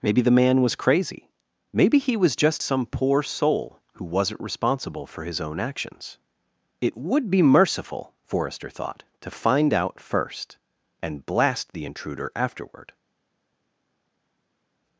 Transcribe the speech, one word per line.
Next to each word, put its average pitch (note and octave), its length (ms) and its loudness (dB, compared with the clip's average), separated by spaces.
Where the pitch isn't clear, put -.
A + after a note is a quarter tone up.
Maybe G#2+ 180 2
the A#2+ 100 4
man B2+ 320 6
was B2 120 0
crazy. - 540 0
Maybe G#3+ 280 4
he A#3+ 180 0
was F3+ 180 2
just - 280 0
some C3 260 0
poor C#3 380 0
soul G2 560 -2
who - 100 -10
wasn't F#2 360 -2
responsible G#2 680 -4
for - 160 -12
his E2+ 160 -6
own D#2 180 -4
actions. - 640 -8
It A#2+ 160 -2
would F#3+ 360 -2
be F#3+ 100 4
merciful, D3 720 2
Forrester D2 460 -6
thought, - 320 -10
to F2+ 100 -12
find C3+ 420 2
out F#2 260 -2
first, - 580 -6
and D2+ 240 -8
blast B2 460 -2
the D2+ 140 -8
intruder C#2 520 -8
afterward. - 560 -8